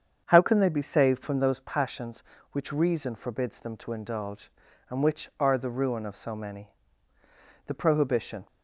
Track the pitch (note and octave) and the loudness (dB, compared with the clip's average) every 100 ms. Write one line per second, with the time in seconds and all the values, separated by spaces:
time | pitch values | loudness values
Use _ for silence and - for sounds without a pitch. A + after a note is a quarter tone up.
0 | _ _ - F3 F3+ G#3 F#3+ D#3 C#3 D#3 | _ _ 6 6 8 4 4 2 2 4
1 | C3+ C3 - C#3 C3+ C3 - D3+ C3 - | 4 4 -2 0 0 -2 -4 -4 -2 -4
2 | A#2 A2+ - - _ C#3+ - C#3+ F3 E3 | -8 -12 -18 -20 _ -6 -4 0 0 0
3 | C3 A2+ B2+ A2+ B2 - A#2 A2+ - A2+ | -4 -6 -8 -4 -4 -6 -10 -10 -8 -8
4 | G#2+ A2 G2+ G2+ - _ _ _ _ C3 | -6 -6 -6 -10 -16 _ _ _ _ 0
5 | D3+ - - _ C#3 C3+ B2+ B2 C3+ A#2 | 0 0 -10 _ 2 2 -2 -2 -2 -2
6 | G#2+ - - A2 G#2 G2+ G2+ _ _ _ | -6 -8 -8 -6 -8 -10 -16 _ _ _
7 | _ _ _ _ - _ - - E3+ D3+ | _ _ _ _ -20 _ -10 -2 0 2
8 | C3+ A#2+ - G2+ - _ | 2 0 -2 -10 -14 _